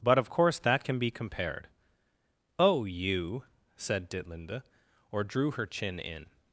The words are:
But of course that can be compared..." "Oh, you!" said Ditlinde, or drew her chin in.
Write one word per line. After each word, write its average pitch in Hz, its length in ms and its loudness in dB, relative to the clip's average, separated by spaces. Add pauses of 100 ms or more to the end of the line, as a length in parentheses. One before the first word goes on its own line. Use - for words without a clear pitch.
But 123 140 8
of 127 120 0
course 170 300 2
that 123 260 2
can 131 160 -2
be 120 120 0
compared..." - 560 -6 (880)
"Oh, 170 280 4
you!" 92 580 -2 (340)
said 95 320 -4
Ditlinde, 85 540 -8 (480)
or 104 120 -2
drew 135 280 0
her 120 140 -4
chin 95 340 -4
in. 80 280 -10 (260)